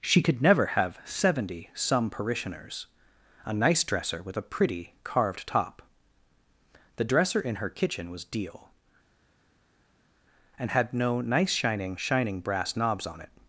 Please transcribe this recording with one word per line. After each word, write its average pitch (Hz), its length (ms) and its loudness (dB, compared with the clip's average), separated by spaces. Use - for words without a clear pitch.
She - 220 6
could 123 180 2
never 151 260 6
have 92 380 0
seventy 104 680 -2
SOME 117 340 0
PARISHIONERS. - 800 -6
a 110 80 -4
nice 135 300 2
dresser 87 400 -2
with 95 120 -10
a 104 60 -2
pretty 95 640 -2
carved 107 420 0
top. - 380 -2
The - 80 0
dresser 151 360 4
in 117 180 -2
her 98 120 -4
kitchen 95 400 -2
was 87 160 -12
deal, - 460 -8
and 123 140 -4
had 120 220 2
no 123 280 0
nice 127 300 2
shining 98 460 -2
shining 107 460 0
brass 95 360 -2
knobs 110 300 0
on 82 140 -10
it. 80 100 -16